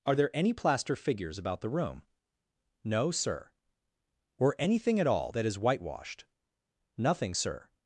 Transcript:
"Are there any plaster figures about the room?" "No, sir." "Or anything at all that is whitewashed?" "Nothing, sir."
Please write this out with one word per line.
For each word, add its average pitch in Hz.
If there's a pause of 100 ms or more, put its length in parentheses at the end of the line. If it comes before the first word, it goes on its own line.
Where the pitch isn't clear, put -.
"Are 139
there 139
any 180
plaster 147
figures 95
about 92
the -
room?" 110 (760)
"No, 113
sir." - (880)
"Or 135
anything 220
at 175
all 87
that 113
is 98
whitewashed?" 98 (720)
"Nothing, 117
sir." - (140)